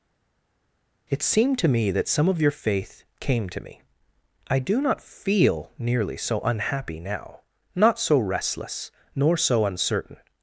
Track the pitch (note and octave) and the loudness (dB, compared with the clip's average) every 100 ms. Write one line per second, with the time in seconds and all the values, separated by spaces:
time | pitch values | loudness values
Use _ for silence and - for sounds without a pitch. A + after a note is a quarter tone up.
0 | _ _ _ _ _ _ _ _ _ _ | _ _ _ _ _ _ _ _ _ _
1 | _ C#3 - G#3+ C4 C4 D#3 A#2 G#2+ F#2+ | _ -4 0 2 2 2 2 4 2 0
2 | - - E3 F3 D3 - - G2 - - | 0 2 2 4 0 0 -2 -2 -4 -18
3 | _ _ - A#2+ G2 - - - _ _ | _ _ -2 -2 -2 -8 -12 -18 _ _
4 | _ _ _ _ _ C#3 B2+ A#3 C#4+ - | _ _ _ _ _ -2 0 0 0 -2
5 | - - - G#3 B2 E2 D2 - A#2 B2 | -8 -8 -2 4 4 2 -6 -6 -2 0
6 | F#2 C2+ - A2 A2+ A2+ - C#3 - D#2+ | -2 -4 -4 -2 -2 -2 -4 -6 -6 -8
7 | F2+ G2 - - _ _ _ F3+ A3 A#3 | -6 -8 -8 -20 _ _ _ 2 2 2
8 | - C#3+ G2+ F#2 - - E2+ - - _ | 2 2 2 -2 -4 -8 -10 -10 -14 _
9 | _ C3+ D3 E3+ - A#2 G#2 F2+ - G#2 | _ 0 0 2 2 2 2 -2 -2 -2
10 | - - _ _ | -4 -20 _ _